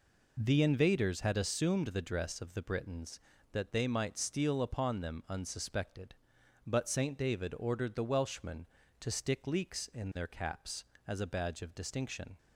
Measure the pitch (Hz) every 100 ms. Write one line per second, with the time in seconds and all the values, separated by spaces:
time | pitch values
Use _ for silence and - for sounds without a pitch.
0 | _ _ _ - 110 143 151 131 160 190
1 | 98 87 107 101 92 - 160 196 135 95
2 | 85 87 82 - 90 98 - 92 - 85
3 | 82 - - - _ 107 95 113 123 113
4 | 104 - - 139 147 139 123 - 131 107
5 | 85 82 - 95 90 - - 104 - -
6 | 92 - _ _ _ _ - 110 - -
7 | 143 135 131 101 90 - 120 120 123 107
8 | 117 135 131 - 87 80 85 - _ _
9 | 117 - - 135 - 170 180 - - 123
10 | 98 90 85 - 85 82 - - - -
11 | - 98 95 92 87 85 85 90 90 131
12 | 131 - 92 95 _